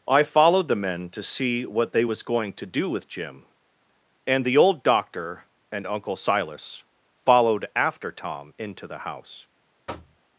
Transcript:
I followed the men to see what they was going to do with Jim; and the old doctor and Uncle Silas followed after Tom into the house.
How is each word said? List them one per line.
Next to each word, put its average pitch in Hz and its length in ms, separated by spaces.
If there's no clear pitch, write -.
I 143 160
followed 170 440
the 123 80
men 90 340
to 104 120
see 123 440
what 110 260
they 120 140
was 113 180
going 113 320
to - 120
do 139 220
with 113 200
Jim; 71 360
and 131 200
the 127 100
old 170 260
doctor 90 640
and 101 160
Uncle 104 300
Silas 85 680
followed 113 500
after 123 340
Tom 76 500
into 101 260
the 78 140
house. - 480